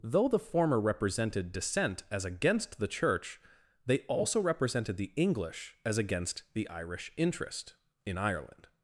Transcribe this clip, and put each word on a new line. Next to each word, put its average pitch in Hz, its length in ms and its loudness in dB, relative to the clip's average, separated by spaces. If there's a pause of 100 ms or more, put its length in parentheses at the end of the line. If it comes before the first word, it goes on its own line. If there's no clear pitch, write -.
Though 165 260 4
the - 120 4
former 156 420 4
represented 104 680 0
dissent 101 580 -2
as 98 160 -4
against 147 540 0
the 104 80 0
church, - 520 0 (460)
they 131 160 2
also - 400 0
represented 123 560 0
the 98 200 -4
English 135 680 -2
as 107 140 2
against 95 440 -2 (120)
the 90 140 -2
Irish 85 480 -8
interest, - 580 -4 (320)
in 95 100 -4
Ireland. 92 540 -4 (140)